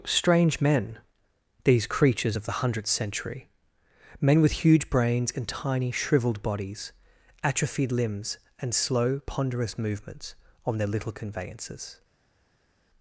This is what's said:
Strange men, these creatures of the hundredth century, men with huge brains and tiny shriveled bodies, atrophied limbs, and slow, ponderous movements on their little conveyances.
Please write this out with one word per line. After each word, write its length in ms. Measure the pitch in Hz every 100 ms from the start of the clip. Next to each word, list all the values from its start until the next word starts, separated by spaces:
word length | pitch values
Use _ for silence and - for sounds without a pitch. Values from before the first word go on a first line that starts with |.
Strange 540 | - - - 170 170 -
men, 380 | 143 143 104 110 _ _ _ _ _ _
these 220 | - 123
creatures 500 | - - 143 113 117
of 120 | 107
the 180 | - -
hundredth 260 | 127 110 104
century, 600 | - 107 - - 127 - _ _ _ _ _ - -
men 180 | 139 156
with 120 | 151
huge 360 | - 165 156 -
brains 440 | 131 120 120 120
and 100 | -
tiny 460 | 110 - 139 131 127
shriveled 500 | - - 143 120 107
bodies, 520 | 113 101 98 104 - _ _ _ _ _
atrophied 480 | 147 - 151 - 127
limbs, 460 | 123 117 101 107 - _ _
and 120 | 127
slow, 460 | - - 120 120 139
ponderous 540 | - - 135 123 117 -
movements 560 | 110 104 - - - - - _ -
on 100 | 110
their 120 | 104
little 240 | 107 110
conveyances. 880 | 104 107 98 92 113 - - - - _ _ _ _ _ _ _ _ _ _